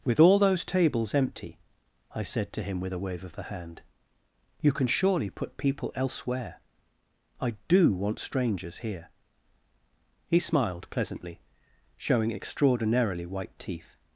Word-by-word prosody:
"With 120 +2 0
all 185 +5 +10
those 190 -3 +3
tables 145 - +2
empty," 135 -3 -1 0.6
I - - -2
said - - -3
to - - -4
him 95 -2 -4
with 95 +1 -4
a 90 - -4
wave 95 -1 -5
of 90 - -11
the - - -8
hand, 85 -2 -10 0.8
"you 145 - +5
can 130 -1 0
surely 175 - +2
put - - -8
people 140 0 -1
elsewhere. 130 -1 -4 0.8
I 120 -3 -2
do 175 - +6
want 100 +3 -2
strangers 100 -10 -2
here." 100 -8 -7 1.2
He 170 - +5
smiled 115 - 0
pleasantly, 85 -1 -5 0.6
showing 115 -1 +1
extraordinarily 115 -4 +1
white 95 +1 -7
teeth. 85 -3 -9
115 Hz, 140 wpm, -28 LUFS, 95-140 Hz, 1.2 s, all